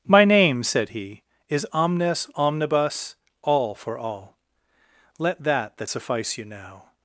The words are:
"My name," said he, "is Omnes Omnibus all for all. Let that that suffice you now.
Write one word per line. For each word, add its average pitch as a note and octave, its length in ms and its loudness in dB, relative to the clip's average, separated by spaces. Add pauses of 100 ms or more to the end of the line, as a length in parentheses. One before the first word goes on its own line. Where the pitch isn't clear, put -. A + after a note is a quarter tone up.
"My G3+ 200 8
name," F3+ 380 4
said A2 260 0
he, G#2 320 -12 (260)
"is D3 260 -4
Omnes E3+ 600 0
Omnibus D3 800 -2 (280)
all C3 320 0
for A#2 240 -8
all. G#2 360 -10 (840)
Let E3 240 -4
that C3+ 340 -2
that - 160 -8
suffice - 480 -6
you A2+ 80 -12
now. G2 460 -18 (160)